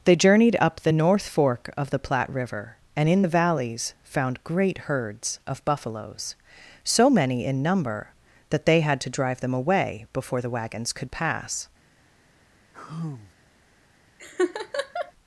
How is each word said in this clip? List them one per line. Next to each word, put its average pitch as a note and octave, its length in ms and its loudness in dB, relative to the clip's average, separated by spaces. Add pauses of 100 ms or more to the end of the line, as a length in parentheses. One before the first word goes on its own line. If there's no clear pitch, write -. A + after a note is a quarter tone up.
They F3+ 120 8
journeyed G#3 440 6
up - 220 2
the D#3 120 2
north E3 360 2
fork - 500 0
of C#3+ 140 -4
the C#3 80 -2
Platte C3 340 -4
River, A2+ 440 -8 (180)
and D3+ 140 2
in G3 140 4
the F#3+ 80 2
valleys D3+ 680 0 (100)
found B2+ 400 -4
great F#3 340 0
herds A#2+ 680 -6
of - 180 -8
buffaloes, A2 720 -6 (500)
so - 240 4
many C3 380 4
in C3+ 160 0
number C#3+ 460 -2 (420)
that D3+ 160 -2
they E3 140 6
had D3 220 0
to C3+ 80 -8
drive B2+ 300 -2
them B2+ 140 -2
away B2+ 580 -2
before B2+ 300 -4
the A#2+ 80 -6
wagons A2+ 420 -6
could - 200 -10
pass. B2 560 -6 (3500)